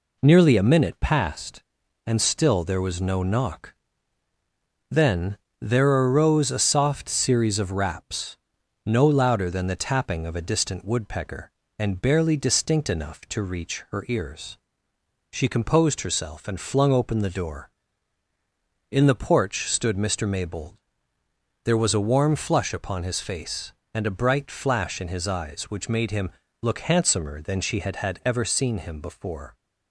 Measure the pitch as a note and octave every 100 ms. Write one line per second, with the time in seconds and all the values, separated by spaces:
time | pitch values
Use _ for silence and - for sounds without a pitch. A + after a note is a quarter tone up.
0 | _ _ C#3 F3 E3 A2 G2+ E3 G2 -
1 | - D3+ F2 - - - _ _ _ _
2 | - A2+ - - D#3 F#2+ E2+ F#2 F#2 F2
3 | F#2+ F#2+ F#2 A2 A#2+ D2 - _ _ _
4 | _ _ _ _ _ _ _ _ _ C#3+
5 | D3 F2 F2+ G#2 _ _ A2+ B2 C#3 C3+
6 | B2+ C#3 D#3 D#3 C3 B2+ - D3 C#3+ C#3+
7 | - - - A#2+ A2+ G2+ F#2 F#2+ F#2+ E2
8 | _ - - - _ _ _ _ - A#2
9 | D3 C#3 B2+ A2+ F2+ F#2 F#2 F2+ - C3+
10 | - E2 E2 E2+ E2+ G#2+ - F#2+ F#2+ A#2+
11 | G#2 F#2 E2 - - _ _ - G#2 F#2
12 | B2+ D#3+ D#3+ D#3 C3 - - D#3 D3 E2+
13 | D#2+ - - - F#2+ F2+ E2 - - G#2
14 | - A#2 C#2+ D2+ - - _ _ _ _
15 | _ _ _ - B2+ B2+ A2 D#3+ E3 -
16 | F#2 - D#2 D2+ - F#2+ - C3 C#3 B2+
17 | A#2 A2+ G2+ F#2 E2 C#2+ - _ _ _
18 | _ _ _ _ _ _ _ _ _ C3+
19 | C#3+ B2+ - E3 G2 - - - A#2+ G2
20 | G#2 - G#2 G2 F2 E2+ D#2 - _ _
21 | _ _ _ _ _ _ - A2+ A2+ A2
22 | G#2 C3 D3+ D3+ - D#3 - F2+ - F#2+
23 | F2+ F2 - F2 E2 - - _ _ A2+
24 | G#2+ F#2+ B2 C#3+ C#3 - C3+ A#2 F2 -
25 | F2+ F2+ F#2+ F#2 D#2 - - G2+ - A2+
26 | A2+ G#2 F#2 _ _ _ A2+ - - F3
27 | - F#2+ D2+ D2 - F#2+ - G#2 G2 F#2
28 | G2 F#2 B2+ A#2+ A2 - C3 A2 E2+ D#2
29 | E2 - G2 D#2 C2 _ _ _ _